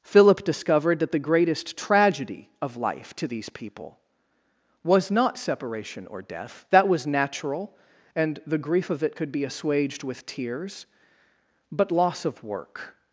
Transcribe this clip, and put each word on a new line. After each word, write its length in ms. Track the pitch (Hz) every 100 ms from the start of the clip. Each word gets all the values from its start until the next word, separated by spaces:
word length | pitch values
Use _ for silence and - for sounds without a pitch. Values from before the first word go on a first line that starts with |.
Philip 400 | - 202 202 190
discovered 560 | - - - 151 160 165
that 120 | 156
the 80 | 160
greatest 580 | 151 165 170 156 - -
tragedy 720 | - 202 208 151 120 90 - _
of 160 | 139 120
life 380 | 113 69 -
to 120 | - 143
these 220 | 117 -
people 500 | - 110 - 80 _ _ _ _ _ _ _ _ _
was 280 | 165 190 180
not 260 | 208 254 -
separation 720 | - 135 127 113 101 - 90
or 140 | 98
death, 440 | - 85 110 - _
that 160 | 190 196
was 180 | 170
natural 680 | 143 143 139 - 147 147 202 _ _ _ _
and 240 | - 160 147
the 120 | - 156
grief 320 | 143 180 180
of 140 | 151
it 120 | 151
could 180 | - 151
be 120 | 143
assuaged 600 | 135 - 151 143 139 135
with 220 | 135 123
tears, 600 | - - 123 127 190 - - _ _ _ _ _ _ _ _
but 200 | 151 196
loss 340 | 170 180 -
of 180 | 160 -
work. 520 | 110 98 69 - - _ _